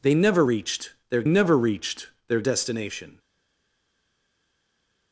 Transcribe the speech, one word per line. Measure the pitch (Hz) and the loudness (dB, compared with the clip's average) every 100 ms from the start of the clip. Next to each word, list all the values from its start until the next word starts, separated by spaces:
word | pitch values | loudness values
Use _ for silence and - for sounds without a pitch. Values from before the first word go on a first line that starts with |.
They | 135 | 2
never | 151 202 175 | 2 4 4
reached | 135 110 - - - _ _ | 2 0 -4 -10 -12 _ _
their | 123 147 | -2 2
never | 185 180 143 | 2 4 4
reached | 117 98 - - - _ _ | 2 -2 -8 -12 -16 _ _
their | 117 | -2
destination. | 120 117 - 113 104 - 90 - _ _ _ _ _ _ _ _ _ _ _ _ _ _ _ _ _ _ _ | 0 -2 -4 -6 -8 -12 -18 -20 _ _ _ _ _ _ _ _ _ _ _ _ _ _ _ _ _ _ _